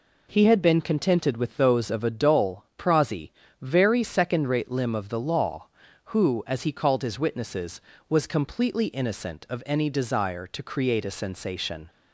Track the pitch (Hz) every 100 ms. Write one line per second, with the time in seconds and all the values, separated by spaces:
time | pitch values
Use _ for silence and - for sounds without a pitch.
0 | _ _ _ 208 208 226 170 165 - 151
1 | - 175 147 117 120 - 135 120 110 107
2 | 117 113 143 151 98 92 _ - 180 160
3 | 143 95 78 _ _ _ 131 165 202 240
4 | 220 - 175 165 135 123 - 127 123 110
5 | 101 113 139 165 95 78 - _ - _
6 | - 220 175 117 - 131 160 - 147 131
7 | 123 101 156 - 113 95 87 - _ -
8 | _ 156 - 156 143 - 240 - 220 135
9 | 123 101 90 80 - 123 135 147 151 139
10 | 120 123 98 87 90 - - - 127 113
11 | 98 - 98 92 101 92 - 80 82 _
12 | _